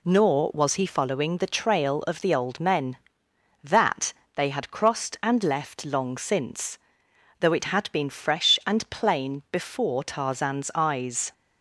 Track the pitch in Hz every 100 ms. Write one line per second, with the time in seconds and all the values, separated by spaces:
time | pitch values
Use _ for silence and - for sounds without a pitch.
0 | 175 190 214 139 160 151 143 - 190 -
1 | 135 135 151 175 190 - 226 196 139 143
2 | - 170 196 143 123 127 175 185 131 127
3 | _ _ _ _ _ _ 143 202 165 -
4 | - - _ - 143 139 - - 220 226
5 | - - 220 240 160 139 - - 151 135
6 | 127 127 - 196 123 - - - _ _
7 | _ _ _ _ 170 165 - 196 - 151
8 | 143 - - 156 - - - 214 - -
9 | 214 156 135 139 _ 180 - - 208 127
10 | - - 135 131 143 139 139 165 156 135
11 | 123 120 - _ _ _